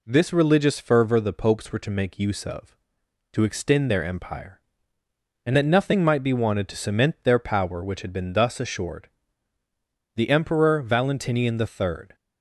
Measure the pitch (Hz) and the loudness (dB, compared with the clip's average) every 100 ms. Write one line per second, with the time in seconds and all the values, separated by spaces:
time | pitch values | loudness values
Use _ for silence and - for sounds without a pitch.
0 | - 135 175 170 156 151 143 - - 120 | 2 2 2 2 4 4 2 -2 2 4
1 | 110 117 104 - 113 110 - 107 - 98 | 6 2 0 0 0 0 -2 -8 -4 -4
2 | 95 - 101 98 - - _ _ _ _ | -4 -2 -4 -2 -8 -12 _ _ _ _
3 | _ _ _ - 107 - - 143 139 95 | _ _ _ -2 -2 -2 0 2 2 0
4 | 82 90 - - 92 - _ _ _ _ | -2 -6 -8 -12 -14 -20 _ _ _ _
5 | _ _ _ _ 120 139 147 185 - 208 | _ _ _ _ 0 0 4 2 2 2
6 | 165 147 135 123 113 104 98 - - 104 | 2 2 0 0 2 0 -4 -6 -4 2
7 | 143 - - 123 - 104 90 87 95 98 | 2 2 2 2 2 -2 -2 -6 -6 -8
8 | 95 92 90 92 120 - 120 - 85 80 | -8 -6 -4 0 0 -2 -8 -6 -8 -8
9 | _ _ _ _ _ _ _ _ _ _ | _ _ _ _ _ _ _ _ _ _
10 | _ - 117 147 156 160 156 156 117 120 | _ -4 0 0 0 2 2 2 0 0
11 | 135 139 - 120 120 113 110 - 92 82 | 0 -4 -2 -2 -2 -2 -4 -2 -4 -4
12 | - _ _ _ | -12 _ _ _